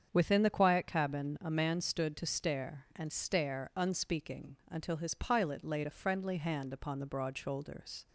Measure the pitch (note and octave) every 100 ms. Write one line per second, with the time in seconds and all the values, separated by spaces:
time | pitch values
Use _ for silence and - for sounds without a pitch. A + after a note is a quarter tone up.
0 | _ F3+ E3+ G3+ G#3+ - F#3+ F3+ - E3
1 | C#3+ C#3+ C#3+ D3 E3+ D#3 D#3+ E3+ - -
2 | D#3 D3+ E3 - E3 C#3 B2+ C#3+ - -
3 | D#3 - - F#3 C#3+ C3+ C3+ - F3+ F3+
4 | - D#3+ - - - C#3 _ E3 - D#3+
5 | E3 - - A#3+ E3 C#3+ D#3 D3+ D3 -
6 | F#3+ F#3+ F#3+ F3+ D#3+ D3+ C3+ C3 D3+ C#3
7 | C#3 C3+ C3 C3+ - C#3 - C#3+ - -
8 | -